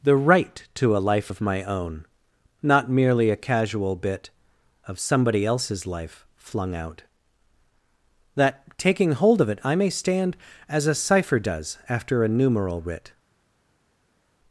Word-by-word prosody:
The 140 -1 +6
right 165 +5 +4
to 115 -6 +2
a 95 - -1
life 105 0 0
of 100 +1 -9
my 95 -2 -2
own, 85 -5 -7 0.6
Not 140 -3 +4
merely 125 -3 +3
a - - 0
casual 110 -5 -2
bit 95 +1 -6 0.6
Of 95 -2 -11
somebody 120 -7 +2
else's 110 -4 -2
life, 85 -3 -10
flung 95 -1 -7
out 80 -1 -10 1.3
That, 135 -1 +2 0.2
taking 185 -3 +2
hold 210 - +5
of - - +3
it, 105 -1 -4
I 135 +4 0
may 195 +2 +2
stand 185 0 -1 0.3
as 150 0 -1
a 155 - +3
cipher 175 -3 +2
does 80 -8 -6
after 120 0 -1
a 110 - +2
numeral 110 -7 +1
writ. 85 -1 -11
115 Hz, 145 wpm, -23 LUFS, 95-140 Hz, 1.3 s, The